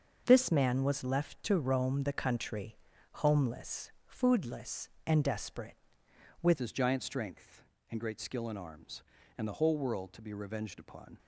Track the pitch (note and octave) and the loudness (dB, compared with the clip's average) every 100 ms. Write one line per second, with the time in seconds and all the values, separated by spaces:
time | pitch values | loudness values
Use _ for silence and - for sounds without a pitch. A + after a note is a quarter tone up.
0 | _ _ - B3 - D#3 C3 B2+ C3+ C#3 | _ _ 6 6 8 2 2 2 0 0
1 | B2+ C3+ D3 - - F#3+ B2+ C3 B2+ C#3 | -2 -2 -4 -10 0 0 2 2 2 0
2 | C3+ - C3+ A#2+ - G#2+ G#2 - - _ | -2 -2 -2 -2 -4 -8 -8 -14 -20 _
3 | _ - D3 D3 B2+ A#2+ - - - - | _ 0 4 4 2 -2 -10 -12 -12 -20
4 | _ - B3 B3 B2 A#2+ A#2+ - - - | _ 0 4 4 0 -8 -10 -12 -12 -10
5 | - D#3 C#3 G#2 - - A2 - _ _ | 2 2 2 -2 -6 -10 -12 -16 _ _
6 | _ _ - - E3+ E3 A#2+ - B2+ C3 | _ _ -20 0 2 2 0 0 2 2
7 | - C3+ G#2 - - - _ _ _ A2+ | -2 -4 -4 -10 -20 -20 _ _ _ -4
8 | A2+ G#2+ - B2+ A#2 G#2 E2+ D#2 - - | -4 -6 -6 -6 -4 -6 -8 -12 -16 -18
9 | _ _ - - G#2+ - D#3+ D3+ C3 G#2+ | _ _ -18 -6 -6 2 2 2 -2 -2
10 | F#2 - A2 G#2 G2+ G#2+ G#2+ - - F2 | -6 -10 -10 -8 -6 -4 -6 -8 -16 -16
11 | - - | -16 -18